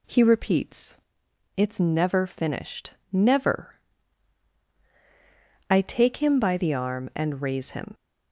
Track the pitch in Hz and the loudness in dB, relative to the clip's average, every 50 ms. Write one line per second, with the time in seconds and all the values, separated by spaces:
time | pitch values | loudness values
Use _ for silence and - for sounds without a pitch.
0 | _ - - 240 240 226 226 220 - - 185 143 - _ - - - - - _ | _ 0 2 4 6 6 4 2 2 -2 -2 -2 -2 _ -14 -16 -16 -18 -20 _
1 | _ _ _ _ _ _ _ _ _ _ _ - 202 208 - - 180 170 160 160 | _ _ _ _ _ _ _ _ _ _ _ -2 -2 -2 0 0 0 2 2 2
2 | 175 185 - 185 185 185 - - 165 156 139 - - - - - _ - - _ | 0 2 0 -2 -2 -2 -4 -4 -4 -4 -4 -6 -8 -12 -16 -16 _ -18 -20 _
3 | _ _ 190 185 202 240 269 277 254 143 - - - - - _ _ _ _ _ | _ _ 0 2 4 4 4 2 2 0 -2 -2 -8 -20 -20 _ _ _ _ _
4 | _ _ _ _ _ _ _ _ _ _ _ _ _ _ _ _ _ _ _ _ | _ _ _ _ _ _ _ _ _ _ _ _ _ _ _ _ _ _ _ _
5 | _ _ _ _ _ _ _ _ _ _ _ _ _ _ 190 196 190 - - - | _ _ _ _ _ _ _ _ _ _ _ _ _ _ 2 2 2 0 2 2
6 | 233 254 254 - 302 294 285 262 226 190 180 180 185 160 143 127 127 127 127 127 | 2 2 2 0 0 2 2 2 2 0 0 0 0 0 0 -2 -2 -4 -4 -6
7 | 127 131 _ - 156 156 143 131 143 135 135 135 131 - - 113 - - - _ | -8 -8 _ -4 -4 -4 -4 -4 -4 -4 -2 -4 -6 -6 -8 -10 -10 -10 -16 _
8 | _ _ _ _ _ _ | _ _ _ _ _ _